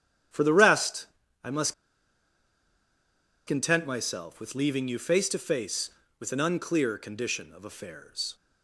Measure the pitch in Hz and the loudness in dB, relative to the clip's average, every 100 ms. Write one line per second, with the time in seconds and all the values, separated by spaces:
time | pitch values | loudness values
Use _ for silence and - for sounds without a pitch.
0 | _ _ _ - 147 165 214 156 - - | _ _ _ 0 4 8 8 8 0 -8
1 | - _ _ _ 123 143 147 - _ _ | -16 _ _ _ -6 -2 -4 -6 _ _
2 | _ _ _ _ _ _ _ _ _ _ | _ _ _ _ _ _ _ _ _ _
3 | _ _ _ _ - 143 127 170 147 123 | _ _ _ _ -4 -2 2 2 0 -6
4 | - 92 82 - 110 127 143 135 131 120 | -4 -6 -10 -14 -10 -2 0 0 -4 -6
5 | - 180 196 185 - 143 98 - - _ | 2 2 2 -4 -2 -2 -2 -6 -8 _
6 | _ _ 113 131 160 175 - 170 123 104 | _ _ -6 -2 0 -2 0 0 0 -2
7 | - 107 120 - 80 82 104 - 98 78 | -10 -6 -6 -6 -10 -16 -16 -14 -14 -16
8 | - - - - _ _ | -14 -10 -10 -10 _ _